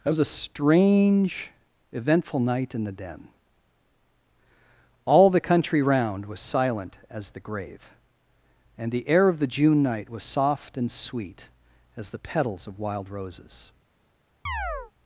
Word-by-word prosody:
That 145 - 0
was 155 +1 +1
a 145 - +4
strange, 195 +5 +3 0.4
eventful 150 +3 0
night 125 +1 -2
in 110 -2 -4
the 100 - -7
den. 95 -5 -14 1.8
All 185 +9 +8
the 180 -2 +3
country 165 -3 +2
round 115 -8 0
was 105 - -10
silent 110 -8 -2
as 105 -4 -10
the - - -15
grave, 100 -4 -12 0.8
and 115 0 -6
the 120 +2 -4
air 180 +5 +6
of 170 -4 0
the 145 - 0
June 150 +4 +4
night 115 -4 -3
was 115 -3 -11
soft 140 +3 -2
and 120 -2 -3
sweet 110 -10 -9 0.5
as - - -8
the - - -11
petals - - -4
of 100 -2 -15
wild 105 -2 -6
roses. 95 -3 -12
125 Hz, 140 wpm, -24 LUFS, 105-155 Hz, 1.8 s, All